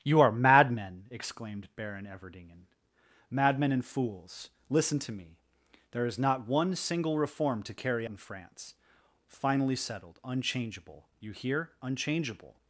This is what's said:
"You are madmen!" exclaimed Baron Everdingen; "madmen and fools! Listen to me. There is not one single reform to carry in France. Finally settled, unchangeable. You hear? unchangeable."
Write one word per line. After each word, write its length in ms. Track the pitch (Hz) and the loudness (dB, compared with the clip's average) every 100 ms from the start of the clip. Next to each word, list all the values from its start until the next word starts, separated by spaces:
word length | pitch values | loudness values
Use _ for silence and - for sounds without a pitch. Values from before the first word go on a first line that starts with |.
"You 160 | - 156 | 4 6
are 120 | 127 | 6
madmen!" 720 | 113 127 135 135 117 98 90 101 | 6 8 10 8 2 -6 -14 -16
exclaimed 580 | 117 - - 110 104 98 - | -12 -12 -12 -10 -10 -10 -10
Baron 300 | 107 98 101 | -8 -8 -12
Everdingen; 640 | 95 92 90 85 87 92 _ _ _ _ _ _ | -14 -16 -18 -20 -20 -20 _ _ _ _ _ _
"madmen 420 | 127 139 135 143 | 2 2 4 2
and 120 | 131 | 2
fools! 680 | - 139 123 95 82 - - _ _ | 0 -2 -2 -4 -16 -18 -18 _ _
Listen 280 | 143 151 147 | 0 2 -2
to 120 | - | -4
me. 240 | 104 82 82 _ _ _ - _ | -12 -14 -20 _ _ _ -20 _
There 140 | 120 120 | -4 -4
is 120 | 113 | 0
not 300 | 135 131 110 | 0 0 0
one 260 | 143 175 180 | 0 2 -2
single 420 | - 170 160 151 | -2 -2 0 0
reform 440 | 143 - 147 117 | -2 0 0 0
to 100 | 101 | -6
carry 340 | 107 131 120 113 | -6 -2 -2 -4
in 80 | 101 | -10
France. 560 | - 95 87 - - _ _ _ _ _ _ | -14 -16 -16 -18 -20 _ _ _ _ _ _
Finally 500 | - 135 139 135 127 | -4 0 2 2 -2
settled, 420 | - 104 90 - | -4 -10 -12 -16
unchangeable. 840 | 127 127 127 127 117 98 80 76 _ _ | -6 -4 -4 -4 -8 -10 -16 -20 _ _
You 140 | 107 | -16
hear? 400 | 95 127 143 165 _ | -8 -4 -4 -6 _
unchangeable." 720 | 127 131 - 160 135 104 67 _ | -8 -4 -2 -2 -4 -8 -16 _